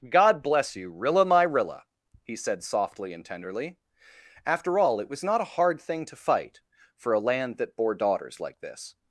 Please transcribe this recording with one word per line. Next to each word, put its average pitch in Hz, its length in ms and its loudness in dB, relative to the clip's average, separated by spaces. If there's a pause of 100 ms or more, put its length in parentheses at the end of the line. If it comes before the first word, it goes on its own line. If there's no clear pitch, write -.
"God 180 320 6
bless 147 340 0
you, 92 140 -10
Rilla 139 360 2
my 180 180 6
Rilla," 117 400 -2 (400)
he 113 120 -10
said 101 280 -6
softly 98 500 -4
and 85 100 -14
tenderly. 98 540 -10 (680)
After 175 320 0
all 127 200 4
it 104 100 -8
was 139 140 -10
not 214 180 0
a - 140 -8
hard 170 240 2
thing 160 260 -6
to - 100 -18
fight 101 460 -2 (340)
for - 180 -2
a 107 60 4
land 123 380 -2
that - 200 -6
bore 113 160 0
daughters 92 460 -2
like 76 220 -10
this. - 340 -14 (160)